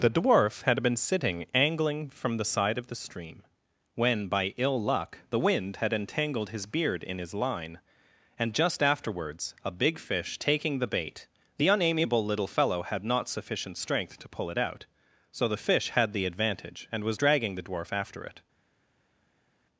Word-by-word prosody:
The 120 - +7
dwarf 110 -6 +4
had 125 -2 +4
been 120 0 +3
sitting 115 - 0
angling 150 +2 +3
from 125 -3 -3
the 110 0 0
side 105 +2 +1
of 125 - -9
the 120 - -8
stream 85 -7 -11 0.5
when, 115 -5 +1
by 100 -1 0
ill 130 -1 +1
luck, 105 - -2
the - - 0
wind 95 +1 +1
had 110 0 -1
entangled 110 +1 -1
his 105 -2 -6
beard 155 +10 -1
in 95 0 -6
his 90 +2 -8
line, 85 -9 -3 0.6
and 115 -2 -1
just 165 +1 +2
afterwards 110 - 0
a - - -2
big 125 - +1
fish - - -3
taking 150 -1 +1
the 125 - 0
bait, 80 -7 -4 0.3
the 145 - +4
unamiable 165 - +4
little 105 -1 -1
fellow 90 -2 +1
had 85 - -5
not 125 +3 0
sufficient - - -5
strength - - -2
to - - -16
pull - - -6
it 85 - -7
out; - - -2 0.4
so - - 0
the - - -1
fish - - +2
had 115 -3 +2
the 100 -3 0
advantage, 100 +3 -3
and 110 -2 -3
was 110 0 -2
dragging 145 -9 +3
the 90 - -6
dwarf 85 -1 -7
after 100 0 -4
it. - - -13
110 Hz, 180 wpm, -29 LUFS, 100-140 Hz, 0.6 s, The